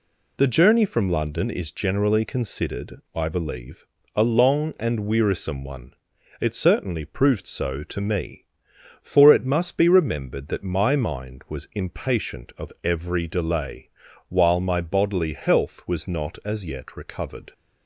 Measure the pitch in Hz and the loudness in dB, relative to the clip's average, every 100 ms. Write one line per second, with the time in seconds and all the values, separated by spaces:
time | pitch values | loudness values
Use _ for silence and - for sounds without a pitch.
0 | _ _ _ - 135 139 185 233 208 117 | _ _ _ 0 2 6 6 6 2 2
1 | 95 82 78 78 110 - 80 - 98 98 | 2 2 0 -2 -2 -4 -6 -4 -2 0
2 | 104 110 110 127 117 - 78 64 73 - | 2 0 0 -4 -4 -4 -4 -4 -8 -14
3 | _ 82 80 87 78 65 60 - _ _ | _ -4 -2 -2 -4 -6 -10 -16 _ _
4 | _ - 117 113 127 147 156 - 117 117 | _ -2 2 4 2 2 -4 -4 -4 -2
5 | 104 113 107 87 - 71 67 67 62 _ | 0 2 2 0 -2 -6 -8 -10 -14 _
6 | _ _ _ - 113 - 165 202 98 82 | _ _ _ -4 -2 2 2 2 -2 -6
7 | 76 - 139 113 - - 67 69 76 - | -6 2 2 2 -4 -4 -4 -4 -6 -4
8 | 101 101 58 - _ _ _ _ - - | -2 -2 -4 -14 _ _ _ _ -20 -20
9 | - 143 147 120 127 147 175 - 170 180 | 2 8 8 8 4 0 0 2 4 4
10 | 143 76 65 69 71 82 95 92 110 143 | 4 -4 -4 -8 -6 -6 -2 0 2 2
11 | 101 65 64 65 - 76 - 104 92 - | 0 -4 -8 -14 -8 -8 -6 -6 -6 -6
12 | - 120 - 62 60 - 80 - 87 85 | -2 -2 -2 -10 -14 -12 -12 -6 -2 -2
13 | 85 87 85 90 82 82 69 58 _ _ | -2 -2 -2 -2 -2 -2 -4 -12 _ _
14 | - - _ 90 85 90 92 87 82 98 | -20 -20 _ 2 4 4 2 -2 0 0
15 | 101 98 80 76 - 147 73 - - 85 | 0 0 -2 -4 0 2 0 -8 -6 -4
16 | - 85 76 - 104 107 92 65 - - | -4 -4 -4 -6 -8 -6 -6 -8 -10 -14
17 | 73 - 76 62 - _ _ _ | -12 -8 -8 -8 -16 _ _ _